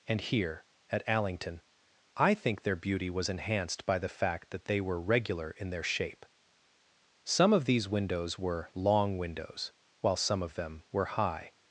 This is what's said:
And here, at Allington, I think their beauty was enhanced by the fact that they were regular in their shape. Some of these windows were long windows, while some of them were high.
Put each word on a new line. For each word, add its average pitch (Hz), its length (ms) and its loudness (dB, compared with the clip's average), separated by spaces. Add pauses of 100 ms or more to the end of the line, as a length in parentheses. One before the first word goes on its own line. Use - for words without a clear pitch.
And 107 140 0
here, 90 440 -2 (240)
at - 180 -2
Allington, 92 540 -2 (560)
I 175 160 6
think 123 280 0
their 98 140 0
beauty 92 340 0
was 90 200 -2
enhanced 95 560 -4
by 95 120 2
the 92 120 -2
fact 87 400 -2
that - 160 -8
they 101 160 0
were 92 180 -2
regular 90 520 0
in 95 180 -8
their 87 140 -6
shape. - 420 -4 (1000)
Some 196 300 6
of 165 120 4
these 117 220 4
windows 92 500 -2
were 87 360 -2
long 101 440 2
windows, 82 540 -6 (300)
while 98 140 4
some 95 280 0
of 82 120 -6
them 80 360 -6
were 95 140 2
high. 87 460 -2 (180)